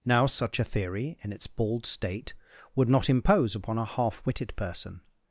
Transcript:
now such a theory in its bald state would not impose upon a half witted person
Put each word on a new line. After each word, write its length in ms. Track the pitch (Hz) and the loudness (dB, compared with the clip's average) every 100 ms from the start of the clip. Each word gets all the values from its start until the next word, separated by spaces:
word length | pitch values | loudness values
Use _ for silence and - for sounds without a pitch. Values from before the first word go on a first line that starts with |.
now 220 | 123 120 | 4 4
such 340 | 135 - 117 - | 4 2 -2 -2
a 40 | |
theory 540 | 113 110 92 98 139 165 | -2 -2 -2 -4 -6 -6
in 80 | 202 | -10
its 160 | 196 - | -6 -6
bald 380 | - 110 117 | -2 0 0
state 480 | - - 95 98 - - _ - - | -2 -2 -4 -4 -8 -14 _ -20 -6
would 140 | - 123 | 0 4
not 200 | 131 - | 4 4
impose 460 | 127 175 202 117 | 4 4 4 2
upon 220 | 107 104 113 | -2 -4 -4
a 80 | |
half 400 | 113 - 117 - | -4 -2 -2 -2
witted 300 | - - 113 | -6 -4 -8
person 460 | - 98 85 95 90 _ _ _ | -6 -6 -6 -10 -12 _ _ _